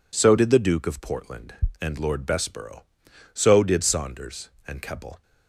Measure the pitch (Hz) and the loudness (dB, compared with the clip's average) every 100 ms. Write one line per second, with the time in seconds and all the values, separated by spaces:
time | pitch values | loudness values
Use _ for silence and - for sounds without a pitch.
0 | _ - 113 110 117 131 98 82 82 73 | _ 2 4 6 4 4 4 0 -2 -8
1 | - 65 - 60 55 - - - 80 73 | -10 -10 -10 -18 -18 -4 -4 -4 -8 -4
2 | 76 71 67 80 - 58 55 - _ _ | -4 -4 -4 -4 -6 -10 -16 -18 _ _
3 | _ _ _ - 113 104 95 85 - 85 | _ _ _ 0 6 6 6 0 0 -2
4 | 69 64 65 - - _ - 71 - - | -6 -12 -14 -14 -18 _ -16 -14 -12 -12
5 | 64 - _ _ | -14 -20 _ _